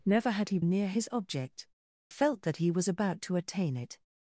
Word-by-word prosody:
Never 225 +5 +4
had 210 -3 0
he 195 -2 +1
near 190 +4 +3
his 220 +4 0
object. 160 - -5 0.4
Felt 280 -5 +1
that 160 -4 -1
he 170 +1 +2
was 185 +2 +1
about 190 0 0
to 180 - -2
attain 175 -4 -1
it! 120 0 -9
190 Hz, 200 wpm, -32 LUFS, 170-210 Hz, 0.4 s, Never